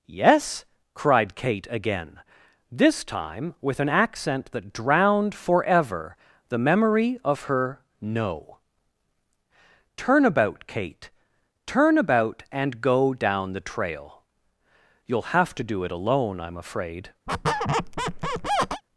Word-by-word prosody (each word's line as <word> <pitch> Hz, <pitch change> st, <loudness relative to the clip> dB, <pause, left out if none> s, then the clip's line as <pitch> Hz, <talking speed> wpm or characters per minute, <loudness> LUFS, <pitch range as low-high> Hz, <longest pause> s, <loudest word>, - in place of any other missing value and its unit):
"Yes," 300 Hz, 0 st, +4 dB, 0.3 s
cried -, -, +3 dB
Kate -, -, -3 dB
again, -, -, -5 dB, 0.5 s
this 310 Hz, -1 st, +4 dB
time 165 Hz, +4 st, -7 dB
with 135 Hz, -1 st, -3 dB
an 140 Hz, 0 st, +1 dB
accent 155 Hz, -, 0 dB
that 100 Hz, +1 st, -9 dB
drowned 200 Hz, -, +3 dB
forever 170 Hz, -, +1 dB, 0.3 s
the 120 Hz, -, -2 dB
memory 220 Hz, -, +3 dB
of 145 Hz, -1 st, -1 dB
her 130 Hz, -1 st, -2 dB, 0.2 s
"no." 110 Hz, -1 st, -5 dB, 1.4 s
"Turn 275 Hz, +2 st, +4 dB
about, 245 Hz, -, +2 dB
Kate; -, -, -9 dB, 0.6 s
turn 310 Hz, +3 st, +5 dB
about 115 Hz, -, +2 dB
and 135 Hz, -4 st, -4 dB
go 135 Hz, 0 st, +3 dB
down 100 Hz, -6 st, -1 dB
the 95 Hz, -, -7 dB
trail. -, -, -7 dB, 0.8 s
You'll 165 Hz, -, -2 dB
have 180 Hz, -3 st, +3 dB
to 130 Hz, -, -6 dB
do 110 Hz, -6 st, -5 dB
it 90 Hz, -, -5 dB
alone, 105 Hz, +1 st, -1 dB
I'm 85 Hz, +1 st, -10 dB
afraid. 85 Hz, +1 st, -9 dB
135 Hz, 110 wpm, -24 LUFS, 110-180 Hz, 1.4 s, turn